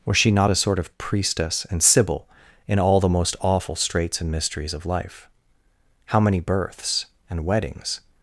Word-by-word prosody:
Was 100 - 0
she 110 - +6
not 100 0 +4
a 100 - +2
sort 95 +2 +2
of 85 - -8
priestess 95 -5 -2
and 85 -4 -3
sibyl - - +6 0.4
in 100 - +1
all 95 +1 +4
the 95 - +2
most 90 0 0
awful 95 -1 -1
straits 85 +1 -1
and 80 -2 -5
mysteries 75 -1 -4
of 75 - -11
life? 90 0 -6 0.8
How 110 - +2
many 105 -3 +2
births, 90 +2 -3 0.2
and 85 -3 -6
weddings 105 +4 -3
90 Hz, 175 wpm, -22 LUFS, 85-100 Hz, 0.8 s, she